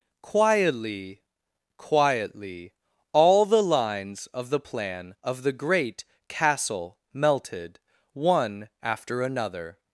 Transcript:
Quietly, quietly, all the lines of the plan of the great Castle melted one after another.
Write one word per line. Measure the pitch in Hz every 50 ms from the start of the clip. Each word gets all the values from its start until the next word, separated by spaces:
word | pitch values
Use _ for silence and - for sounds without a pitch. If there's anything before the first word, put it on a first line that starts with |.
| _ _ _ _ -
Quietly, | - - 208 214 220 220 208 190 170 135 117 110 110 104 98 95 95 98 _ _ _ _ _ _ _ _ _ _ _ _
quietly, | _ - - 156 147 147 143 131 117 104 92 - 101 101 95 90 87 87 92 _ _ _ _ _ _ _ _ -
all | 151 160 175 190 202 214
the | 196 220 220
lines | 208 175 156 135 117 107 104 101 98 101 101 - -
of | - - 127 123 123
the | 143 139
plan | _ - - 120 104 95 92 90 90 90 92 _
of | - 127 127 127 127
the | 139
great | 135 120 135 151 190 180 139 117 98 - - _ _ _ _
Castle | _ - - 165 151 147 - - - 110 92 85 90 _ _ _ _ _
melted | 135 147 151 143 127 - - - 90 85 87 98 - _ _ _ _ _ _ _
one | 139 147 175 180 160 127 107 101 101 107 - _ _
after | - 113 110 - - - 120 123
another. | 127 131 135 127 110 98 90 87 85 82 90 _ _ _